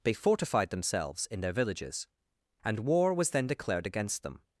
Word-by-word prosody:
They 115 - +3
fortified 205 - +3
themselves 90 -2 -1
in 110 -4 -7
their 90 -1 -2
villages, 110 -8 -2 0.6
and 110 0 -1
war 175 +10 +4
was 175 -3 +2
then 135 -3 +2
declared 90 - -2
against 105 -1 -2
them. 70 -2 -10
110 Hz, 170 wpm, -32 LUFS, 95-155 Hz, 0.6 s, war